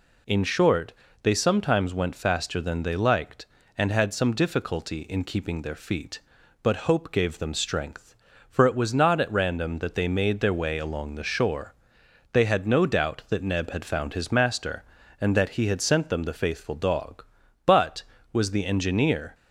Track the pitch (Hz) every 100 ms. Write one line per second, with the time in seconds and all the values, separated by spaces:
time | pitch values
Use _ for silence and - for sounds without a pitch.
0 | _ _ - 101 92 - 180 87 80 -
1 | _ _ 110 104 175 202 170 107 92 90
2 | 90 - 98 87 - 90 82 85 85 85
3 | 117 104 76 - - _ _ - 101 107
4 | 104 - 123 117 170 - - 82 - 80
5 | 73 95 90 101 85 85 73 76 - 90
6 | - - _ _ _ _ 113 - - 165
7 | - 101 87 - 80 - - 85 73 -
8 | - _ _ - _ - 127 117 117 131
9 | 160 165 131 104 92 85 82 82 87 -
10 | 90 92 101 101 104 87 80 78 78 76
11 | 73 73 - - 117 71 - _ _ _
12 | _ _ _ 123 110 104 98 131 175 101
13 | 76 - - 98 95 87 80 - - 80
14 | 73 90 82 120 127 - 73 - - -
15 | - _ 101 101 95 - 107 95 - 156
16 | 156 85 82 78 87 80 - 78 95 78
17 | 73 - - _ _ _ - 185 82 -
18 | - - _ 117 98 101 90 101 92 95
19 | 156 82 - - _